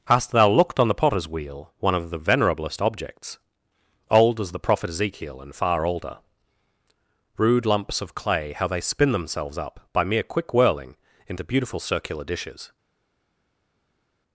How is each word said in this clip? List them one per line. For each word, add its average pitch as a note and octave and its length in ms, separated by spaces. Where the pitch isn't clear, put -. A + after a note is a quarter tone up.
Hast B2 260
thou A2 180
looked C#3+ 300
on A#2+ 80
the G#2 80
Potter's G2+ 320
wheel, C#2+ 520
one F#2+ 140
of E2+ 160
the E2+ 80
venerablest D#2+ 640
objects; - 560
old A2+ 300
as F#2 120
the F2 80
Prophet G#2 300
Ezekiel E2 500
and C2+ 140
far E2+ 320
older? F2 320
Rude A2+ 300
lumps G#2 340
of F#2+ 140
clay, D#2 380
how F#2 140
they F2+ 140
spin C#3+ 300
themselves D#2+ 480
up, D2+ 200
by F2+ 100
mere G2+ 200
quick - 320
whirling, D#2 400
into F2+ 160
beautiful A#2 360
circular E2 440
dishes. D#2 480